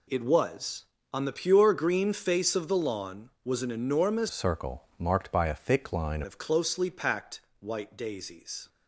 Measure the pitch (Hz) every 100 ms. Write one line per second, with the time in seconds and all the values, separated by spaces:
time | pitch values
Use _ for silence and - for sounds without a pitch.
0 | _ 131 117 160 101 82 - - _ _
1 | _ 135 139 - 175 196 214 151 165 180
2 | 202 202 - 180 175 190 156 185 151 107
3 | 98 98 117 _ 127 127 127 113 127 143
4 | 190 220 220 - 92 82 69 65 _ _
5 | 85 92 - 92 80 76 - 135 - 85
6 | 78 76 73 - - 160 165 - 180 -
7 | 135 107 - - _ _ 101 110 104 104
8 | 113 98 - 85 - - - _